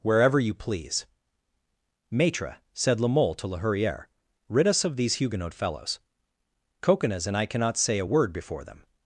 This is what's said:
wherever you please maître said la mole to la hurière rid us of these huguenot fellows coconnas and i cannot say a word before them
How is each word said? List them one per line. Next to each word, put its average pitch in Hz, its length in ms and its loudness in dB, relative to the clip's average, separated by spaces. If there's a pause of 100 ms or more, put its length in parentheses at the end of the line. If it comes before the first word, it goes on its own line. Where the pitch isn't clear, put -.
wherever 120 380 4
you 113 140 0
please 90 540 -6 (1040)
maître 123 440 0 (160)
said 120 260 0
la 117 80 2
mole 123 280 2
to - 120 -8
la 92 120 -4
hurière 101 460 0 (420)
rid 135 200 2
us 202 160 2
of 165 120 -2
these 123 200 0
huguenot 101 380 -4
fellows 78 460 -6 (840)
coconnas 117 440 2
and 101 120 -2
i 107 80 0
cannot 117 320 -2
say 110 200 0
a 92 80 -2
word 107 300 0
before 80 320 -10
them - 220 -20 (200)